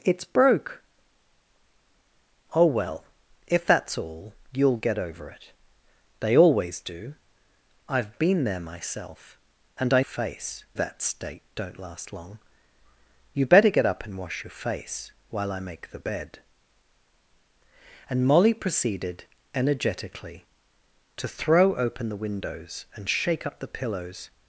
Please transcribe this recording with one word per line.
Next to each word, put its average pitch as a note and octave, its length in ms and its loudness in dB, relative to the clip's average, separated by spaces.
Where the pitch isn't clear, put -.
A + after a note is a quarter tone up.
It's F3+ 220 0
broke!"" B3+ 560 2
Oh, E3 100 8
well, G2 380 0
if - 220 0
that's - 320 2
all, E2 340 -10
you'll C3 240 4
get A2 200 0
over D#2+ 320 -8
it! - 220 -20
They A2+ 180 4
always A2+ 420 6
do! F#2+ 360 -12
I've A#2 320 -4
been E3+ 280 2
there F#2 160 -2
myself, E2+ 760 -12
and B2+ 140 0
I C3 100 6
face - 680 -8
that - 300 -6
state - 400 -8
don't F#2 220 -8
last F2 360 -12
long. F#2+ 240 -14
You C#3 100 2
better G3+ 240 8
get D#3+ 160 4
up G2 220 0
and G2+ 100 -8
wash F#2 260 -8
your - 80 -14
face - 640 -8
while G2+ 240 -4
I F#2+ 80 -6
make F2+ 300 -12
the - 100 -12
bed." E2+ 380 -8
And B2+ 180 2
Molly F3+ 280 6
proceeded G2 680 -4
energetically A2 920 -4
to B2 100 -6
throw F3+ 460 2
open A#2+ 340 -2
the G#2 80 -6
windows F#2 760 -8
and G2 160 -8
shake - 360 -2
up - 140 -8
the C3 80 -8
pillows. F#2+ 600 -8